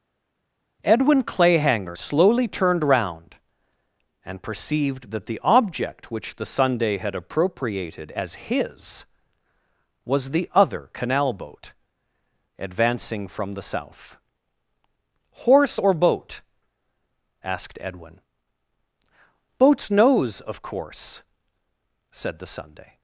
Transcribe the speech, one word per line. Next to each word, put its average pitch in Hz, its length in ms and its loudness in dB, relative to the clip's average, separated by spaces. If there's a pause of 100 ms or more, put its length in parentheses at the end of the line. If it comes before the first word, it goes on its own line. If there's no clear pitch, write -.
(800)
Edwin 254 420 4
Clayhanger 139 720 2
slowly 208 500 2
turned 180 380 0
round, 92 500 0 (920)
and 95 180 -10
perceived 135 680 -4
that 110 160 -6
the 113 160 -6
object 151 720 0
which - 240 -8
the 110 100 -6
Sunday 117 520 0
had 95 180 -4
appropriated 95 960 -4
as 95 240 -8 (180)
"his" - 540 -6 (1000)
was 135 280 -2
the 165 220 -2
other 110 380 2
canal 131 400 -2
boat, 80 400 -14 (880)
advancing 104 680 -2
from 101 280 -6
the 95 100 -8
south. - 540 -10 (1300)
"Horse 277 340 4
or 185 160 2
boat?" 151 460 0 (1000)
asked - 400 -8
Edwin. 87 400 -12 (1400)
"Boat's 269 340 4
nose, 202 480 4
of - 200 -10
course," - 640 -10 (880)
said 85 300 -8
the 90 100 -12
Sunday. - 400 -16 (120)